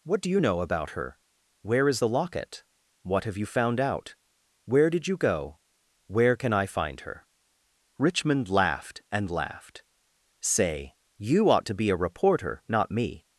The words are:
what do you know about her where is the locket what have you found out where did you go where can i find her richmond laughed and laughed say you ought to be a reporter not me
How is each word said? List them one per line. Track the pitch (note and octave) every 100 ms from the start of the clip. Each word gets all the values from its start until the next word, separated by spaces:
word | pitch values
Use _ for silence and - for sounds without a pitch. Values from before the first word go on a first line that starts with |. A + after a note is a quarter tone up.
what | D3+ G3
do | F#3
you | G3
know | C3+ F2
about | F2 E2+ D2+
her | - B1+ - _ _ _ _
where | G2 B2 C#3+
is | B2
the | A#2
locket | B2 F3 - - - _ _ _ _
what | F2+ F#2+
have | G#2+ F#2+
you | G#2
found | B2+ A#2 A#2+
out | C3+ F2 - - _ _ _ _
where | - C3 D#3+
did | E3+ E3
you | F#3
go | B2+ E2 C#2+ - _ _ _ _ -
where | G2+ A#2+ A#2+
can | B2+
i | G#2 G2
find | - D#2 C2
her | - - _ _ _ _ _ _ _ -
richmond | D#3 F3+ D3+ C#3 G2
laughed | G2 F2+ C#2+ - - _
and | G#2 G2
laughed | E2 C#2+ - - - _ _ _ _ _ _
say | - - F#2 D2+ C2+ _ _ _
you | G#2 F3+ G3+
ought | G#2+ -
to |
be | G2+ G#2+
a | F2+
reporter | F2 - F#3+ F3 E2 A#1 -
not | G#2+ -
me | G#2+ G#2 F2 _